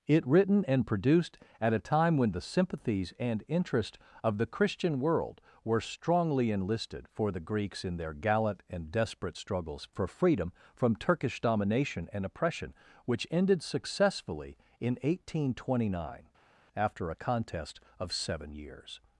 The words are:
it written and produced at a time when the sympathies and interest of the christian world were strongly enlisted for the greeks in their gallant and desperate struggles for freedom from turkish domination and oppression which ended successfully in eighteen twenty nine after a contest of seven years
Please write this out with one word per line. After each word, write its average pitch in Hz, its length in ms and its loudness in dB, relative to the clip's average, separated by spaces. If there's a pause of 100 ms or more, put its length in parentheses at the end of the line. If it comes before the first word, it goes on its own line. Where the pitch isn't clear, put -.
it 151 180 6
written 190 400 6
and 131 220 2
produced 131 500 4 (220)
at 113 160 2
a 107 40 0
time 160 380 4
when 120 140 4
the 90 100 -4
sympathies 120 760 -2
and 117 280 -2
interest 147 520 -2 (240)
of 110 160 0
the 113 80 2
christian 185 520 0
world 123 420 0 (220)
were 110 180 2
strongly 160 680 2
enlisted 98 580 -2
for 107 240 -2
the 90 80 -6
greeks 101 460 -4
in 87 120 -4
their 80 160 -6
gallant 107 540 0
and 82 240 -8
desperate 104 460 -2
struggles 78 580 -6
for 95 140 -2
freedom 107 460 0 (220)
from 117 200 2
turkish - 460 -2
domination 107 720 0
and 98 120 -4
oppression 95 500 -4 (320)
which 120 240 -2
ended 185 320 2
successfully 92 960 -2 (200)
in 120 240 -2
eighteen 147 520 -2
twenty 113 400 -2
nine 71 340 -8 (480)
after 104 340 0
a 80 60 -6
contest 110 640 -4 (180)
of 90 140 -4
seven 76 400 -6
years - 480 -14 (180)